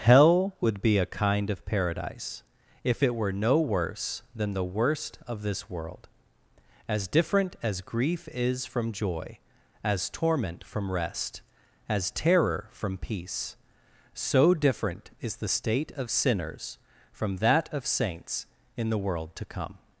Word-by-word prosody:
Hell 170 +10 +9
would 105 -4 +1
be 110 -2 +5
a 95 - +3
kind 100 +1 0
of 100 - -5
paradise, 90 -6 -3 0.4
if 125 +2 +1
it 125 -3 +5
were 110 -4 -1
no 110 +10 +3
worse 95 - -1
than 105 -2 -2
the 95 - 0
worst 115 +11 -1
of 115 -3 -6
this 105 -2 -3
world. 80 -3 -8 0.8
As 105 -2 0
different 180 - +3
as 105 -5 -1
grief 130 - -1
is 125 +1 0
from 115 -2 -2
joy, 95 -6 -4 0.5
as 100 -2 +1
torment 130 - -1
from 100 -3 -4
rest, 85 -2 -3 0.5
as 100 -3 +1
terror 165 - +3
from 95 -3 -4
peace; 90 -3 -5 0.5
so 160 +7 +5
different 145 -7 0
is - - -3
the - - -5
state 130 +8 +1
of 130 -5 -4
sinners - - 0 0.3
from 100 -3 -3
that 115 - +4
of 145 -4 -4
saints 95 - -1 0.3
in 115 -1 -2
the 110 -3 0
world 85 -4 -3
to - - -7
come. - - -8
110 Hz, 145 wpm, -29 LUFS, 95-130 Hz, 0.8 s, Hell